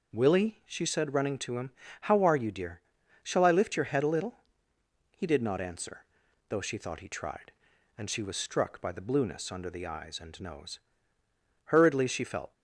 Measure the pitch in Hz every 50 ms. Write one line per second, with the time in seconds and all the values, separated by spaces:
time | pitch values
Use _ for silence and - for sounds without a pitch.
0 | _ _ - 104 127 143 170 190 208 220 - _ _ _ - - 170 - - 170
1 | 156 147 135 143 139 139 139 131 - - 120 120 127 135 _ _ - - - -
2 | - - 214 208 190 170 156 139 117 110 95 98 90 85 85 - _ _ _ _
3 | _ _ _ _ _ - - 185 180 180 165 180 226 - - 170 143 - 151 139
4 | 147 147 165 160 170 240 - _ _ _ _ _ _ _ _ _ _ _ _ _
5 | _ _ _ _ 196 170 151 131 117 110 95 92 92 90 87 - - - - -
6 | _ _ _ _ _ _ _ _ _ _ 117 101 92 - - 101 - 90 80 87
7 | 92 - - - - 78 - - - - _ _ _ _ _ _ _ _ _ -
8 | 107 98 - - 104 98 - - - - - 156 107 - - - - 95 85 90
9 | 95 107 131 147 127 95 73 - - - 95 92 90 90 - 87 87 85 80 78
10 | 76 80 80 - 82 80 - - 101 87 78 71 71 - - - _ _ _ _
11 | _ _ _ _ _ _ _ _ _ _ _ _ _ - - 160 165 160 139 135
12 | 131 123 - - 123 - - 85 67 - _ _